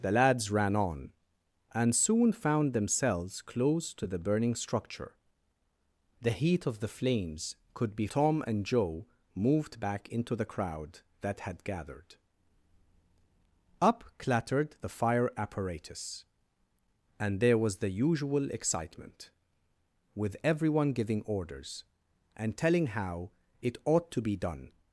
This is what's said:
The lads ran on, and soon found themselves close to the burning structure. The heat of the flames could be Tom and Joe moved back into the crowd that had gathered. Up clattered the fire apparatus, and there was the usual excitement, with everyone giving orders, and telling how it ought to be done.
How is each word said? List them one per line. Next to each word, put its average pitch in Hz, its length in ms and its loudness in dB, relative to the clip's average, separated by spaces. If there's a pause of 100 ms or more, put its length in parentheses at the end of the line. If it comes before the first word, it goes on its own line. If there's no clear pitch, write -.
The 95 100 2
lads 120 380 6
ran 101 260 4
on, 87 360 0 (600)
and 117 220 4
soon 226 380 4
found 151 400 2
themselves 101 680 0
close 151 540 0
to - 120 -6
the 90 120 -4
burning 107 360 2
structure. - 600 -6 (1040)
The 117 100 2
heat 175 340 2
of 117 140 -4
the 110 80 -4
flames 98 680 -2 (200)
could 107 200 -2
be 107 140 0
Tom 156 380 2
and 104 180 0
Joe 90 400 0 (300)
moved 135 440 0
back 101 300 -4
into 117 300 -4
the 107 80 -2
crowd 80 560 -6 (200)
that 101 200 -4
had 90 240 -10
gathered. 82 500 -10 (1700)
Up 220 240 4 (120)
clattered 131 640 -2
the - 80 -8
fire 120 460 0
apparatus, - 920 -8 (920)
and 101 220 0
there 120 160 6
was 110 200 0
the 104 120 -2
usual 139 600 0
excitement, - 800 -8 (840)
with 101 300 -4
everyone 151 480 2
giving 110 300 0
orders, 85 600 -6 (540)
and 107 200 -4
telling 165 300 2
how 92 440 -6 (300)
it 120 240 -2
ought 165 260 2
to 120 100 -2
be 104 160 0
done. 78 340 -6 (220)